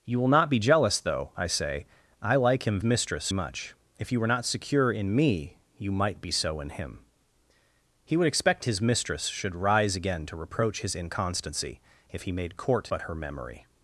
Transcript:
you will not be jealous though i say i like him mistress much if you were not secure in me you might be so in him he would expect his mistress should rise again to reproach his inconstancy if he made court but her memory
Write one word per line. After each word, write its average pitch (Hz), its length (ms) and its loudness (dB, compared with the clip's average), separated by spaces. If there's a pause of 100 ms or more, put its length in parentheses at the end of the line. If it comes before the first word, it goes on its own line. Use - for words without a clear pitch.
you 120 160 0
will 127 100 4
not 147 200 6
be 135 80 4
jealous 120 420 4
though 71 380 -2
i 90 100 -2
say 73 380 -2 (360)
i 110 140 2
like 127 300 4
him 104 180 2
mistress 117 480 0
much 90 440 -6 (240)
if 104 140 -4
you 120 80 2
were 113 60 2
not 120 180 0
secure 127 460 2
in 104 240 -2
me 110 420 2 (200)
you 98 140 -6
might 98 300 0
be 90 100 -8
so 78 300 -2
in 73 80 -8
him 64 300 -10 (1040)
he 160 120 0
would 175 100 4
expect - 380 2
his 104 160 0
mistress 113 460 0
should - 280 -6
rise 101 400 2
again 87 320 -2
to 85 100 -10
reproach 101 440 -2
his 98 140 -4
inconstancy 87 840 -6 (300)
if - 120 -8
he 95 100 -4
made 87 240 -4
court 120 320 0
but 85 120 -2
her 85 140 -8
memory 71 500 -10 (180)